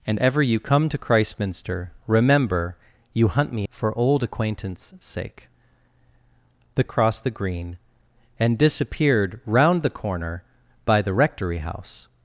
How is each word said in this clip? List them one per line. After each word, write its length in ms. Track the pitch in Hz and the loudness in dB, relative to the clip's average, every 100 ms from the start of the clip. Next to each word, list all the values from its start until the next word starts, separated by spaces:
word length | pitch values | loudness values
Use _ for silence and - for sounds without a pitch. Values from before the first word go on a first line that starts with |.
| - | -2
And 120 | 107 | 0
ever 240 | 127 143 | 2 2
you 180 | 139 113 | 2 0
come 280 | - 139 156 | 2 2 2
to 80 | 147 | -4
Christminster 920 | - 117 110 - 101 92 - 92 90 - - | 2 2 2 -2 -4 -4 -6 -6 -8 -12 0
remember 720 | 110 123 143 117 90 87 - _ _ _ | 2 4 4 2 0 -2 -8 _ _ _
you 140 | 113 113 | 2 2
hunt 240 | 135 147 | 2 -2
me 160 | 113 98 | -4 -6
for 280 | - 107 - | -4 -4 0
old 280 | 123 143 | 0 0
acquaintance' 680 | 117 - 110 107 98 90 - 185 | -2 -4 -4 -4 -8 -10 -14 -14
sake." 480 | - 90 - - _ _ _ _ _ _ _ _ _ _ _ _ _ | -10 -8 -10 -14 _ _ _ _ _ _ _ _ _ _ _ _ _
The 80 | - | -2
across 400 | - - 113 - | 0 2 2 2
the 80 | 127 | -6
green, 480 | 110 98 87 87 87 _ _ _ _ _ _ | -4 -4 -4 -8 -12 _ _ _ _ _ _
and 200 | 117 113 | 0 4
disappeared 840 | 151 - 131 - 147 117 98 110 - | 2 2 -4 0 2 2 0 -4 0
round 380 | 113 156 180 | 4 4 2
the 60 | 151 | -2
corner 540 | - 104 90 82 85 _ _ _ _ | -4 -6 -4 -4 -8 _ _ _ _
by 200 | - 107 | 0 2
the 100 | 101 | 2
rectory 460 | 95 156 - 90 85 | 2 0 0 -4 -4
house. 480 | 78 - - - - _ | -6 -10 -12 -16 -18 _